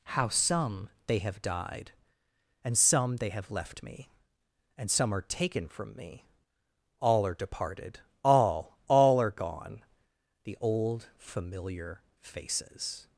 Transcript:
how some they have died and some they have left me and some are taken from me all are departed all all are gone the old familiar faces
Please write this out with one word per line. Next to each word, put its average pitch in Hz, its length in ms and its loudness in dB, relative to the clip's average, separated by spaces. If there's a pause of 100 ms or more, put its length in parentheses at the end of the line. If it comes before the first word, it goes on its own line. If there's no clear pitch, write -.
how 131 240 0
some 107 600 0 (180)
they 113 120 2
have 95 220 -6
died - 520 -8 (680)
and 120 140 0
some 127 400 4
they 113 120 -4
have 98 200 -8
left 92 320 -8
me - 280 -14 (680)
and 117 140 -4
some 120 220 2
are 98 80 -2
taken 139 460 -4
from 104 280 -12
me - 300 -16 (760)
all 113 260 4
are 92 80 -2
departed 95 680 -8 (220)
all 110 540 4 (100)
all 135 320 8
are 110 120 2
gone - 520 -8 (600)
the 104 180 -12
old 113 560 -2
familiar 90 840 -8 (160)
faces - 880 -10 (100)